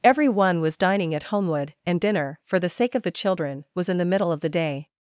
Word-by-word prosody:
Every 275 +4 +7
one 190 -8 +3
was 160 0 0
dining 185 -3 +2
at 150 - -4
Homewood, 160 -8 -2
and 175 -1 0
dinner, 160 -9 0
for 190 - +1
the 180 0 -1
sake 240 +8 0
of 255 - 0
the 180 - -2
children, 155 -9 -2
was 180 0 -1
in 185 - +1
the 175 - +1
middle 190 0 +1
of 160 - -1
the 165 - -2
day. 150 -3 -3
180 Hz, 245 wpm, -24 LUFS, 160-195 Hz, -, Every